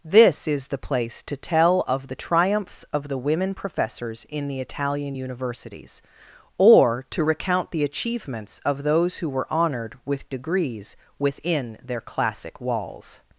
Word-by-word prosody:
This 185 -1 +7
is 145 -3 0
the 140 - -5
place 125 -4 -2
to 145 - -5
tell 170 +5 +4
of 135 +1 -2
the 130 - -7
triumphs 185 +6 +1
of 145 -1 -4
the 135 -2 -3
women 160 +8 0
professors 120 - -3
in 150 -1 -4
the 135 -1 -5
Italian 140 +1 -3
universities, 130 -2 -6 0.6
or 120 +2 +7
to 155 - +1
recount 175 +4 0
the 160 -4 -1
achievements 145 - -2
of 140 0 -1
those 165 +4 +2
who 165 - -3
were 135 -1 -4
honored 135 -9 -1
with 140 -1 -4
degrees 130 - -1 0.2
within 140 -4 -2
their 125 -2 -5
classic - - -2
walls. - - -2
140 Hz, 150 wpm, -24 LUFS, 130-165 Hz, 0.6 s, This